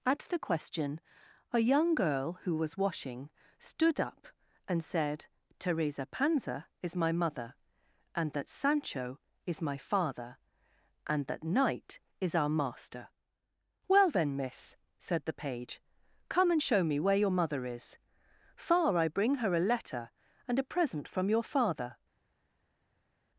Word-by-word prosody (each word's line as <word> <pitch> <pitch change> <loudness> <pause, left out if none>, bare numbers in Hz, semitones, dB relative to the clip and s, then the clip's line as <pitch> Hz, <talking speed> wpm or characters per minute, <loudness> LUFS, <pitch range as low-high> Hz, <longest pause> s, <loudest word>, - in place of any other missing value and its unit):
At 270 +4 +1
the 345 - 0
question 155 - -2 0.5
a 240 - +3
young 285 +9 +5
girl 165 - 0
who 175 -3 0
was 160 +2 -2
washing 140 -9 -2 0.3
stood 325 -1 +1
up - - -4 0.4
and 170 -3 0
said, 150 -2 -2 0.3
"Teresa 155 -6 -1
Panza 290 0 0 0.2
is 175 0 -5
my 165 -2 +2
mother, 160 -8 -2 0.6
and 160 -3 -1
that 145 -1 -4
Sancho 145 - -1 0.3
is 175 -2 -3
my 145 -3 -2
father, 135 - -2 0.7
and 145 -3 -1
that - - -5
knight 255 - +1 0.2
is 185 -4 -1
our 155 -4 +3
master." 145 -5 -3 0.8
"Well 390 0 +8
then, 160 - +1
miss," 135 -2 -6 0.2
said 165 -3 -2
the 160 - -4
page, 125 -4 -6 0.5
"come 370 0 +5
and 320 -3 +4
show 220 -10 +4
me 155 -4 +1
where 195 +5 +4
your 195 -3 +3
mother 150 -7 0
is, 120 -1 -8 0.6
far 340 - +3
I 165 -1 +3
bring 215 - +2
her 195 -5 +2
a 170 +3 +3
letter 130 - -2 0.4
and 245 +1 0
a 270 - +3
present 270 - -1
from 185 +1 0
your 225 +2 +3
father." 165 - -1
170 Hz, 145 wpm, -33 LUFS, 145-230 Hz, 0.8 s, Well